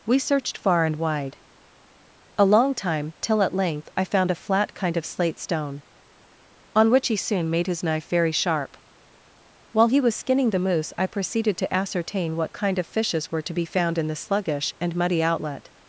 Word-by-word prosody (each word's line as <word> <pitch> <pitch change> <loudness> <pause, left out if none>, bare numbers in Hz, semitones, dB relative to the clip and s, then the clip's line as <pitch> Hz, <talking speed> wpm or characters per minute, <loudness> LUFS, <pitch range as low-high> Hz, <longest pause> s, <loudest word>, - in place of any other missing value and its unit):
We 240 +4 +4
searched 275 -1 0
far 175 -4 +3
and 160 -1 0
wide 150 -4 -3 1.0
a 200 - +7
long 225 +7 +5
time 160 - -3
till 215 -2 +2
at 190 - 0
length 170 -6 -2
I 190 - +1
found 190 -1 +1
a - - -1
flat 195 +3 -1
kind 175 -3 -2
of 165 - -2
slate 170 -3 -2
stone, 145 -4 -4 0.9
on 220 +1 +6
which 260 +2 +4
he 220 - +1
soon 180 -5 -1
made 170 +2 0
his 175 -2 -3
knife 155 -1 -1
very 170 -2 +2
sharp. 155 - 0 1.0
While 225 +1 +6
he 275 +4 +4
was 240 -4 +2
skinning 260 -1 +2
the 190 -4 0
moose 180 -4 -1
I 185 - +2
proceeded 210 +1 -1
to - - -3
ascertain 180 -3 -2
what 160 - -2
kind 195 -2 -1
of 180 - -1
fishes 170 -8 -1
were 160 -1 -2
to 165 - -7
be 170 -1 -1
found 170 -1 0
in 155 -1 0
the 155 - -4
sluggish 160 -6 -2
and 175 0 -3
muddy 175 -1 +1
outlet. 160 -3 -2
175 Hz, 195 wpm, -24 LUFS, 160-205 Hz, 1.0 s, a